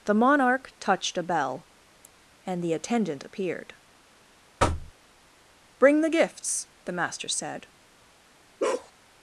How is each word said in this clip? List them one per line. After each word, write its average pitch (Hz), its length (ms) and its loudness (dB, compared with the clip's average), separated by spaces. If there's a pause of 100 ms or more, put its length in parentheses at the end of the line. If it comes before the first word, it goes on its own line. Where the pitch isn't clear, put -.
The 208 100 2
monarch 254 640 4
touched - 400 -2
a 175 40 -4
bell, 147 440 -2 (760)
and 180 200 -4
the 165 100 -2
attendant 165 500 -2
appeared. - 520 -8 (2000)
"Bring 294 240 8
the 320 80 0
gifts," - 580 -2 (160)
the 185 80 -8
master - 380 -6
said. 147 380 -8 (1600)